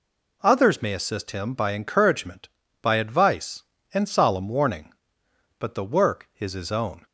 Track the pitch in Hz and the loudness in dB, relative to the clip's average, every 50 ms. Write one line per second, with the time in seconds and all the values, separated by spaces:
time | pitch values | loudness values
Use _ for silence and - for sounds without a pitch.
0 | _ _ _ _ _ _ _ _ - 196 262 254 277 220 156 - 117 104 98 92 | _ _ _ _ _ _ _ _ 4 4 4 6 4 2 4 2 -2 -4 -4 -4
1 | - - 110 98 - - - 101 98 117 131 - 107 101 101 104 107 - - 202 | -4 -6 -6 -8 -8 -8 -8 -6 -6 -6 -4 -2 -2 -2 -2 -4 -6 0 2 4
2 | 214 196 143 - - 92 92 - - _ _ _ _ _ _ _ - 113 110 110 | 4 4 2 0 -6 -12 -16 -16 -20 _ _ _ _ _ _ _ 0 2 2 2
3 | 110 110 117 160 196 190 117 80 - - - - _ _ _ _ _ _ - 117 | 0 0 2 2 4 4 2 -2 -8 -12 -14 -16 _ _ _ _ _ _ -4 -4
4 | 107 101 - - 160 120 98 92 95 101 117 139 147 131 92 76 - - _ _ | -4 0 2 4 4 4 4 0 -4 -4 -2 0 0 0 -2 -4 -10 -18 _ _
5 | _ _ _ _ _ _ _ _ _ _ _ _ - 123 - - 98 98 131 185 | _ _ _ _ _ _ _ _ _ _ _ _ -8 -6 -6 -6 -6 -2 0 2
6 | 202 147 92 - - _ _ _ 107 98 95 95 90 87 104 110 117 95 87 87 | 2 2 0 -4 -12 _ _ _ -8 -6 -6 -8 -6 -4 -4 -4 -4 -4 -8 -12
7 | _ _ | _ _